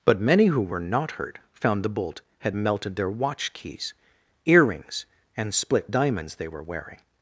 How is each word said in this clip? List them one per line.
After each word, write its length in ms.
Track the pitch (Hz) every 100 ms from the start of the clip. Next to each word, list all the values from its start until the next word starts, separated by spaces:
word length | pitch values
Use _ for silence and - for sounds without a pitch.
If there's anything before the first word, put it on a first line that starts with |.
But 140 | - 101
many 280 | 110 185 220
who 140 | 143
were 180 | 92 87
not 320 | 87 120 156
hurt 280 | - - - _
found 300 | _ 123 104
the 60 | 104
bolt 320 | 104 87 - _ _
had 160 | 107
melted 420 | 101 104 104 104 98
their 140 | 95
watch 420 | 110 135 147 -
keys, 400 | - - - - - _ _ _ _ -
earrings, 600 | 170 135 76 - - - _ _ -
and 180 | 107
split 380 | - - 120 -
diamonds 460 | 123 139 101 78 -
they 120 | 82
were 140 | 80
wearing. 360 | 80 82 - - _ _